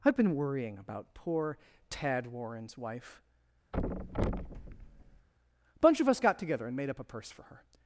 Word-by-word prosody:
I've 285 +1 +7
been 210 - +5
worrying 135 -7 -2
about 100 +1 -11
poor 155 -3 -2 0.3
Tad 130 -5 -1
Warren's 115 -1 -10
wife, 120 0 -10 2.5
a - - -27
bunch 320 0 +9
of 305 - +4
us 260 -1 +6
got 215 -7 +5
together 160 - -2
and 125 - -5
made 140 +1 -3
up 135 - -5
a - - -10
purse - - -12
for - - -19
her. - - -22
135 Hz, 160 wpm, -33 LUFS, 120-175 Hz, 2.5 s, bunch